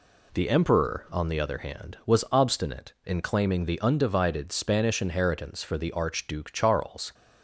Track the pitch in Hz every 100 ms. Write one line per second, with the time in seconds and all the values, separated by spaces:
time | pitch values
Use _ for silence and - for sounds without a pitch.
0 | _ _ _ - - 135 175 101 65 -
1 | - 92 82 80 73 67 71 - - -
2 | - 113 - 131 131 - 76 64 - _
3 | - 90 - 104 101 90 85 85 113 151
4 | 127 92 90 78 71 - - 104 113 110
5 | 95 85 90 78 78 - - 76 85 87
6 | 82 - - 76 73 - 110 95 - -
7 | - _ _ _